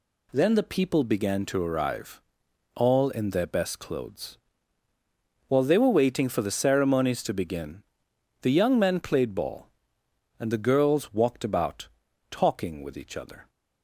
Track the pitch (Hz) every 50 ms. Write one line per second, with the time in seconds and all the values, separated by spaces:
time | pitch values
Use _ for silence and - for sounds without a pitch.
0 | _ _ _ _ _ _ - 127 160 214 226 214 - _ - - 185 - - 160
1 | 127 110 110 98 104 98 98 98 98 - - 95 87 85 82 78 73 69 62 53
2 | 53 - - - _ _ _ _ _ _ _ _ _ _ _ - 120 123 131 135
3 | 135 139 - 113 107 98 90 90 87 80 - 90 85 - - - - - 85 69
4 | 62 53 - - - - - _ _ _ _ _ _ _ _ _ _ _ _ _
5 | _ _ _ _ _ _ _ _ _ _ 135 135 131 135 165 208 262 269 220 160
6 | 135 131 127 - 135 123 - - 104 101 - - - 139 135 139 139 135 135 131
7 | 131 127 123 - - - 104 95 92 82 90 85 80 76 82 101 _ _ _ _
8 | _ _ _ _ _ _ _ _ - 127 135 165 208 254 269 233 202 185 185 175
9 | - - 160 135 127 113 95 95 73 65 57 - - _ _ _ _ _ _ _
10 | _ _ _ _ _ _ _ _ 117 110 117 110 104 123 131 143 147 147 147 147
11 | - - - 104 113 120 - - - 107 95 90 82 73 - - - - _ _
12 | _ _ _ _ _ _ - - 190 165 - - - 87 80 73 69 69 67 71
13 | - _ - - 64 - - - - _ _ _ _ _ _ _